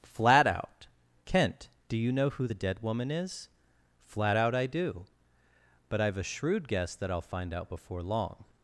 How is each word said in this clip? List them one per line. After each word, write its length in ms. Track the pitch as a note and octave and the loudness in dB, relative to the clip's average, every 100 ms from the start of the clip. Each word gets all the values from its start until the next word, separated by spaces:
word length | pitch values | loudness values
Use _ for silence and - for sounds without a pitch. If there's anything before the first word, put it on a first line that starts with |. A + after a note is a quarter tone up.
"Flat 440 | - - A2+ C#3 C3 | -14 2 8 8 6
out, 400 | F2 - _ - _ _ _ | 0 -6 _ -20 _ _ _
Kent, 440 | - F#3 C#3 - - _ _ | 0 2 2 -2 -20 _ _
do 80 | A2+ | -2
you 140 | A#2 | 0
know 180 | C3+ C#3 | 2 0
who 180 | - | -2
the 100 | B2 | -4
dead 260 | G#2 F#2+ F#2+ | -2 -2 -2
woman 300 | A2+ A2+ B2+ | -4 -4 -4
is?" 380 | D#3+ F#3 - - _ _ _ _ _ | -4 -6 -10 -16 _ _ _ _ _
"Flat 320 | _ G#2+ G#2 G#2+ | _ -2 2 4
out, 180 | A#2 | 2
I 120 | B2+ C3 | 2 -2
do. 380 | D#3 F3 - F#2+ _ _ _ _ _ _ _ _ | -2 -4 -6 -14 _ _ _ _ _ _ _ _
But 120 | G#2+ | 0
I've 160 | G#2+ G2 | 0 0
a 60 | |
shrewd 460 | F2 - D3+ G#3+ C#3+ | -6 -4 -2 -2 0
guess 260 | G2 F2 | -2 -2
that 160 | - F#2+ | -4 -4
I'll 100 | F2 | -4
find 320 | - F#2 F2+ | -4 -6 -4
out 180 | F2 - | -6 -8
before 340 | E2+ - F2+ | -12 -10 -8
long." 420 | F2 A2 F#2 - - _ | -4 -2 -4 -8 -20 _